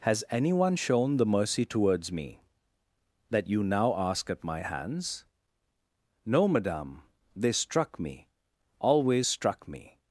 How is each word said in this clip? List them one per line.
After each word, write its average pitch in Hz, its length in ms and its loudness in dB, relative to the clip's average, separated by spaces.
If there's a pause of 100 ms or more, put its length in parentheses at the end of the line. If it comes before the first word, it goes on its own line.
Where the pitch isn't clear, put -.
Has 110 300 2
anyone 180 460 2
shown 135 420 0
the 120 80 4
mercy 104 400 2
towards 95 440 2
me 76 300 -8 (920)
that 104 180 0
you 104 160 0
now 101 320 2
ask 92 340 -2
at - 140 -6
my 80 160 -4
hands? 98 640 -8 (1000)
No, 147 220 2
madame, 82 560 -2 (320)
they 117 160 0
struck - 480 -2
me, 71 300 -8 (500)
always 127 480 2
struck - 420 -2
me! - 300 -16 (140)